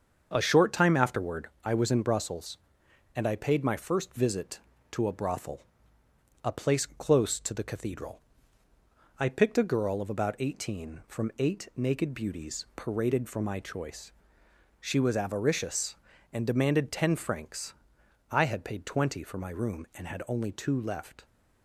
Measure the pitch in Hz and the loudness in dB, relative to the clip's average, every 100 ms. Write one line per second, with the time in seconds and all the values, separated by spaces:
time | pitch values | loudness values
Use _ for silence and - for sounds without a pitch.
0 | _ _ _ 120 - 156 131 - 175 156 | _ _ _ 0 6 6 6 6 6 6
1 | 127 - 87 85 78 _ 110 113 117 123 | 4 2 -4 -6 -8 _ 0 2 4 4
2 | 113 110 - 85 - - _ _ _ _ | 4 0 0 -10 -10 -16 _ _ _ _
3 | _ - 113 107 - 147 135 101 - 185 | _ -2 0 0 2 2 2 -2 0 -2
4 | - 123 123 95 - - _ _ _ - | -2 0 0 0 -6 -14 _ _ _ -2
5 | 110 95 98 90 - 71 _ _ _ _ | -2 0 -4 -4 -6 -12 _ _ _ _
6 | _ _ _ _ 120 - - 139 - - | _ _ _ _ -4 -2 2 2 0 -8
7 | - 147 107 - - 107 110 - 107 87 | 4 6 6 -2 -4 -6 -6 -6 -6 -8
8 | - - _ _ _ _ _ _ _ _ | -12 -14 _ _ _ _ _ _ _ _
9 | _ - 131 131 214 240 208 117 104 101 | _ -2 -2 4 4 4 2 2 2 0
10 | 101 104 104 - 135 - - 98 80 80 | -2 0 -2 0 -4 -4 -6 -6 -8 -14
11 | - - 110 - 139 202 - - 127 139 | -12 -4 -4 0 -2 -2 -10 -4 -2 0
12 | 160 123 107 85 78 - - - - 107 | -2 -2 -6 -6 -10 -12 -12 -8 -4 0
13 | 117 127 117 110 104 98 - 95 78 - | 2 0 -2 -4 -2 -4 -6 -8 -8 -12
14 | - _ _ _ _ _ _ _ - 139 | -18 _ _ _ _ _ _ _ -2 2
15 | 127 107 98 104 123 160 87 - - - | 2 2 -2 0 0 0 -4 -4 -6 -10
16 | _ - _ 117 117 123 135 151 143 - | _ -20 _ -4 0 2 4 2 0 0
17 | 160 165 - 90 78 - - - _ _ | 2 2 0 -6 -6 -12 -12 -14 _ _
18 | _ _ _ 123 156 107 - 101 - 143 | _ _ _ 2 2 0 -6 -8 -4 0
19 | 139 92 - 95 92 87 117 85 80 - | 0 -2 -8 -8 -6 -4 -4 -4 -10 -12
20 | 87 90 - 120 110 - - 135 110 92 | -10 -8 -4 -2 -2 -4 -2 -2 -2 -6
21 | - - - _ _ _ | -10 -20 -20 _ _ _